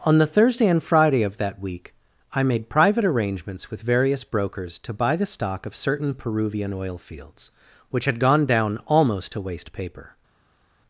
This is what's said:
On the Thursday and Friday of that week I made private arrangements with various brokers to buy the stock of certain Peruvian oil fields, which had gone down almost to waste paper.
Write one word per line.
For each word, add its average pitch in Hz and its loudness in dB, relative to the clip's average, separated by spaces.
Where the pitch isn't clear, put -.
On 156 4
the 156 6
Thursday 233 2
and 170 4
Friday 156 4
of 101 -2
that 98 -4
week 92 -10
I 135 -2
made 120 0
private 202 4
arrangements 101 -2
with 110 -10
various 123 2
brokers 98 -4
to - -10
buy 123 -2
the 190 -2
stock 95 -6
of 110 -10
certain 143 -2
Peruvian 107 -4
oil 95 -6
fields, - -18
which 123 -2
had 117 -2
gone 143 4
down 110 0
almost 131 2
to 107 -8
waste 92 -10
paper. - -12